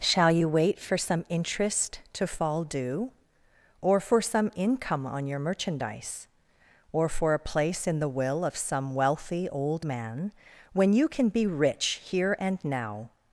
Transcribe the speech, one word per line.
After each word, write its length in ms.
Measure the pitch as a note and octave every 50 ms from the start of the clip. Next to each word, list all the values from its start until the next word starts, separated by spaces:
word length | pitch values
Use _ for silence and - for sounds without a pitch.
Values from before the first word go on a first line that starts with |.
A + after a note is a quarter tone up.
| -
Shall 280 | - - F#3+ E3+ E3
you 180 | E3 E3+ E3 D#3+
wait 300 | D3+ D#3+ D#3+ G3 - -
for 180 | - - F#3+
some 280 | F3+ - - F3+ E3 - _
interest 680 | F3 E3+ E3+ - - - G3+ G#3 - - - - - - - _ -
to 120 | - G3
fall 380 | F3 - - E3 D#3 D3+ E3 E3+
due, 480 | D3+ - C#3 B2+ B2 C3 F3 A#3+ C4 _ _ _ _ _ _ _ _ _ _ _ _ _ _
or 180 | - F3+ G3 G3
for 200 | - - A#3+ A3+
some 320 | - - - A3 G#3+ G#3 -
income 500 | F3 F#3 A3 C4 B3+ - - E3+ C#3+ C3+
on 220 | C3 - C#3 C#3
your 100 | C#3 C#3+
merchandise, 880 | C#3 C#3+ E3 G3 - - G3 D#3+ C3+ B2+ G#2+ G#2+ A#2+ - - - - - _ _ _ _ _ _ _ _ _ _ _ _ _
or 160 | - D#3+ E3
for 280 | D#3 - - E3 D#3 D3+
a 100 | D3+ -
place 400 | - - D#3 D3+ E3 F3+ - -
in 140 | F#3 D#3+ D3+
the 100 | D3+ D3
will 340 | B2+ C3+ C3 C3 C#3 E3 F3+
of 140 | D3+ -
some 380 | - - - D#3 C#3 C3+ C3+ C3
wealthy 520 | C3 C3+ C#3 D3+ - - - F3+ F3 F#3 -
old 360 | - C#3 C#3 D3 D#3 E3 E3
man, 480 | D3+ C3 A#2+ A2+ A2 A2+ C3+ F3 G#3 - _ _ - - - - _
when 220 | - F#3+ F#3+ G3 G3+
you 160 | A#3+ D4+ D#4
can 180 | - - B3+
be 200 | A3 - A#3 A3
rich 540 | G3+ E3+ C#3 D3+ C#3 - - - - - - -
here 320 | - - F#3 F3+ G3 G#3 -
and 240 | F#3+ F#3+ F#3+ F3+ -
now 460 | D3+ C#3 B2+ A#2 G#2+ G#2 G#2 A2+ A#2 _ _ _ _